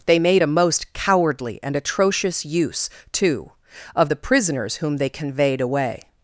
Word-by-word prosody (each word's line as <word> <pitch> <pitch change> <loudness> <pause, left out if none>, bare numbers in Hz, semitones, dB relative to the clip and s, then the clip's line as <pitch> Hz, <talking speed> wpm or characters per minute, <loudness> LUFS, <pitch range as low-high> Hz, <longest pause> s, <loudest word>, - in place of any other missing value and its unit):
They 170 0 +5
made 175 +2 +4
a 165 - +4
most 170 +1 +2
cowardly 150 - 0
and 140 +2 -4
atrocious 195 +2 0
use, 165 +3 -2 0.2
too, - - 0 0.4
of - - +3
the - - -1
prisoners 205 - 0
whom 150 -3 -3
they 135 -1 0
conveyed 140 -2 -1
away. 130 +1 -2
155 Hz, 155 wpm, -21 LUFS, 140-175 Hz, 0.4 s, They